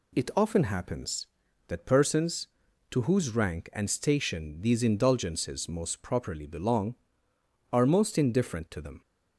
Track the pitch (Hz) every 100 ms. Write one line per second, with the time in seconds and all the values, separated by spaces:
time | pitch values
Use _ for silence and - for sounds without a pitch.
0 | _ - - - 214 214 113 95 - 71
1 | 65 - - _ _ _ _ 87 - 131
2 | 147 160 170 - - _ _ _ _ 131
3 | 113 196 139 113 101 82 - 110 101 -
4 | - 147 - 85 78 76 107 117 120 101
5 | 131 123 92 82 - 69 - 85 82 -
6 | - 123 - 78 73 80 101 120 101 -
7 | _ _ _ _ _ _ _ 123 127 185
8 | 214 - 139 120 120 85 80 - 76 78
9 | _ _ _